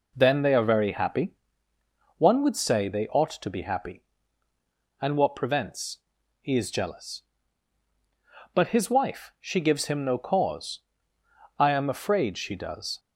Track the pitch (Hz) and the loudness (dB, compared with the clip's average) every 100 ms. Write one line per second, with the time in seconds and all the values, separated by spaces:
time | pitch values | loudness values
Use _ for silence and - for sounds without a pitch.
0 | _ 127 131 143 139 131 110 110 104 95 | _ 4 4 6 4 4 4 4 2 0
1 | 92 - 180 _ _ _ _ _ _ _ | -2 -2 -4 _ _ _ _ _ _ _
2 | _ _ 165 254 285 220 - 113 101 104 | _ _ 4 4 0 -2 0 0 0 -4
3 | 110 139 156 - 107 92 87 90 - - | 0 0 0 -4 -8 -6 -4 -6 -6 -16
4 | _ _ _ _ _ _ _ _ _ _ | _ _ _ _ _ _ _ _ _ _
5 | 139 147 143 - 123 143 95 - - - | -4 2 2 2 -2 -2 -4 -10 -14 -14
6 | _ _ _ _ - 127 95 - 90 - | _ _ _ _ -2 -2 0 -4 -6 -8
7 | - - _ _ _ _ _ _ _ _ | -16 -16 _ _ _ _ _ _ _ _
8 | _ _ _ - - - 170 233 196 254 | _ _ _ -20 -4 0 2 0 2 0
9 | 262 - - _ - 190 151 143 - 147 | 0 -8 -18 _ -4 0 2 0 0 -2
10 | 135 123 - 190 110 76 - - _ _ | 0 -2 0 0 0 -4 -12 -16 _ _
11 | _ _ _ _ - - 143 143 139 127 | _ _ _ _ -20 0 2 2 -2 -4
12 | - 202 120 87 - 101 82 - - - | 0 0 0 -4 -8 -8 -8 -10 -10 -12
13 | _ | _